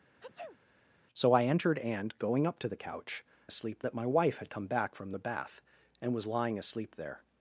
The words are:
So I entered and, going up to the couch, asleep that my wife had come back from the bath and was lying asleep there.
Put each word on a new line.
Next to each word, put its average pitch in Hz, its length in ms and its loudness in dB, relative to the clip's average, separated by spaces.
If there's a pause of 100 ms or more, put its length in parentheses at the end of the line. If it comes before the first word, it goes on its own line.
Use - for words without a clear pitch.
(1120)
So 123 200 6
I 120 100 8
entered 160 340 4
and, 110 400 -2
going 127 280 2
up - 140 -4
to 123 80 -4
the 101 80 -2
couch, - 480 -10 (220)
asleep - 400 -6
that 120 80 -2
my 117 120 -4
wife 147 340 4
had 101 120 -12
come 104 160 -6
back 107 300 -2
from 98 160 -8
the 95 80 -6
bath 104 420 -6 (380)
and 120 140 0
was 107 120 -2
lying 113 320 0
asleep 107 380 -6
there. 73 260 -8 (180)